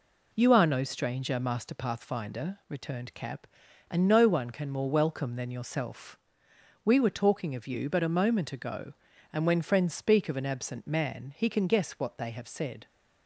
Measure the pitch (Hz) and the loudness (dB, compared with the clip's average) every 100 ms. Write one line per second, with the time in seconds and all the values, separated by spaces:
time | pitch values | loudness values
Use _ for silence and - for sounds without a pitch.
0 | _ _ _ - 247 240 165 131 135 - | _ _ _ 2 6 8 6 2 -2 -4
1 | 127 131 131 127 127 120 - - 131 117 | -4 -2 -2 -2 0 -2 -6 -6 -4 -4
2 | - 123 101 110 156 196 _ 143 - 127 | -6 -6 -6 -6 -6 -8 _ -10 -8 -8
3 | 123 - 120 135 - _ - - _ 175 | -8 -10 -8 -10 -14 _ -20 -20 _ 0
4 | 185 220 233 160 120 113 143 135 135 151 | 4 6 6 4 -2 -8 -6 -4 0 2
5 | 160 - 123 120 123 123 120 151 117 - | 2 0 -6 -4 -6 -8 -6 -6 -6 -10
6 | - - _ _ _ _ _ _ - 262 | -20 -20 _ _ _ _ _ _ 2 4
7 | 233 - 202 196 165 127 135 117 135 175 | 4 4 2 2 -4 -6 -6 -4 0 0
8 | 165 170 208 226 147 127 127 104 - - | 2 2 2 0 -2 -6 -6 -8 -10 -16
9 | _ _ _ 156 165 175 - 196 175 - | _ _ _ -2 2 2 2 2 2 -2
10 | - 214 - 135 139 131 - 120 - 160 | 4 4 4 -4 -4 -6 -6 -10 -4 -2
11 | 143 - 123 - 226 214 185 220 165 - | -2 -6 -14 -4 0 0 2 2 0 -4
12 | 123 - 117 113 110 - 147 110 - _ | -6 -4 -6 -6 -12 -8 -6 -8 -18 _
13 | _ _ | _ _